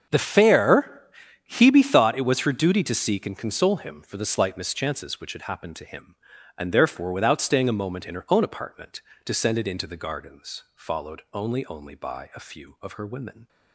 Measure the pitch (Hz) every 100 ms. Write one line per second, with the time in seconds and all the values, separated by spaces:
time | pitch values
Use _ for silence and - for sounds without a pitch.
0 | _ 143 - - 220 147 104 220 - -
1 | _ - - _ _ - 254 277 262 139
2 | 110 120 127 131 147 127 160 190 - 117
3 | - 101 104 95 113 - 185 196 - 73
4 | - 98 104 - 95 92 92 - 135 -
5 | 71 - 80 - - 92 87 78 78 76
6 | - _ _ - - - 90 107 156 -
7 | 90 90 113 151 - 139 127 107 95 90
8 | - 87 - 196 196 - - - 82 -
9 | _ - - 110 117 113 101 92 80 82
10 | 80 73 76 71 - - _ _ - 80
11 | 76 80 _ 104 110 123 131 78 71 69
12 | 69 65 67 - - 80 67 73 98 -
13 | 104 131 120 110 117 _ _